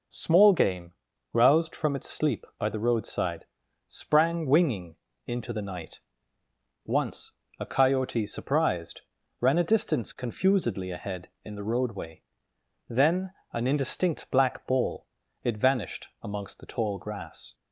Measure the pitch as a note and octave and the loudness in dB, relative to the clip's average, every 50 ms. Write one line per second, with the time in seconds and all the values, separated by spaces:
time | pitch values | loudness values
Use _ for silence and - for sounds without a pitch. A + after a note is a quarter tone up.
0 | _ _ - - - - D#3+ F#3 G#3 G#3 F#3 - A#2+ G2 F#2 F2+ F2 E2+ _ _ | _ _ -10 -8 0 4 6 8 8 6 6 6 2 2 2 -4 -10 -14 _ _
1 | _ _ _ _ _ _ - A#2 A#2 C3 D3 D#3+ - - - - - D3+ C#3 C3 | _ _ _ _ _ _ 2 6 6 6 6 4 2 -2 -6 -2 -2 0 0 -2
2 | - - - - D#3 D3+ A#2 - - - _ _ G#2+ G#2+ G#2 G#2+ A2 A#2+ A#2+ A2+ | -6 -8 -4 0 0 0 0 -2 -6 -20 _ _ -2 -2 -2 0 0 2 0 0
3 | G#2 - - - F#2+ F2 E2+ E2 - _ _ _ _ _ _ _ _ _ - - | -2 -4 -2 -2 0 -2 -2 -6 -12 _ _ _ _ _ _ _ _ _ -10 -10
4 | - _ D#3 D3+ E3 E3+ E3+ E3+ D#3+ C3 C#3 E3+ F3+ D3 A2 F#2+ F2 E2+ E2 _ | -2 _ 4 4 4 4 0 -2 2 4 4 4 4 4 0 -4 -6 -12 -16 _
5 | _ _ _ _ _ - A#2+ B2 A2+ - G#2+ G#2+ G2+ G2 F#2 F2 E2 - - - | _ _ _ _ _ -4 -4 -4 -2 -4 -4 -4 -4 -4 -6 -6 -8 -10 -14 -20
6 | _ _ _ _ _ _ _ _ _ _ _ _ _ _ _ _ _ - A#2 C#3+ | _ _ _ _ _ _ _ _ _ _ _ _ _ _ _ _ _ -2 0 0
7 | C#3+ A2 - - - - _ _ _ _ _ _ - - - - C3+ C3 C3+ C3 | 0 -2 -6 -10 -12 -14 _ _ _ _ _ _ -8 -4 2 4 4 4 4 0
8 | C3 - - A#2+ G#2+ G2 - - - - C3+ D#3 E3 C3 F#2+ F2 E2+ - - - | -2 0 -2 -2 -2 -2 -6 -8 -4 -2 0 0 2 0 -2 -2 -6 -10 -12 -14
9 | _ _ _ _ _ _ _ _ A#2+ B2+ D3 E3+ E3+ - A3 G#3+ - - D#3 B2+ | _ _ _ _ _ _ _ _ 0 2 2 2 2 2 2 0 2 0 -2 -2
10 | A2 - - - - A#2+ A2 - - F#3+ G3+ F#3+ - A#2+ F#2+ G2 F#2 F#2 F2 F2 | -2 -6 -8 -6 -6 -6 -4 0 2 2 2 4 2 0 -2 -2 -4 -4 -6 -6
11 | - G2+ F#2 F2+ - _ _ _ _ G#2+ G#2 G2+ G2+ G#2+ A#2 B2 C3 A#2 G#2 G2 | -6 -6 -6 -6 -8 _ _ _ _ -8 -8 -4 -4 -2 0 0 0 -2 -2 -6
12 | E2+ D#2+ E2 _ _ _ _ _ _ _ _ _ _ _ _ _ _ - A#2 A#2+ | -8 -8 -10 _ _ _ _ _ _ _ _ _ _ _ _ _ _ -4 2 2
13 | C#3 D#3+ F3 F#3 F#3+ F3+ _ _ _ _ - A#2 A#2+ B2+ C#3+ C#3+ C3+ - - - | 2 2 2 0 -4 -6 _ _ _ _ -4 -2 0 0 0 0 0 -2 -2 0
14 | - F3+ D3+ - - _ - C3 C3+ B2 - - _ - C3 C3 A2+ F2+ E2 - | 0 0 0 -4 -6 _ 2 2 2 2 -2 -8 _ 0 0 0 0 0 -4 -8
15 | _ _ _ _ _ _ _ _ _ B2 A2 G#2+ A#2 C3 C3+ A#2+ F2+ - - - | _ _ _ _ _ _ _ _ _ -4 -2 2 2 2 2 2 -4 -6 -10 -14
16 | - - _ _ - G#2+ G2+ G#2 G2+ - - - - - - - A2+ G#2+ G2+ F#2 | -14 -18 _ _ -8 -6 -4 -4 -6 -8 -12 -14 -14 -8 -4 -2 -2 -2 -4 -6
17 | - G#2+ G#2 G2 E2+ D#2+ - - - - _ _ _ _ | -6 -8 -6 -6 -8 -10 -10 -12 -12 -12 _ _ _ _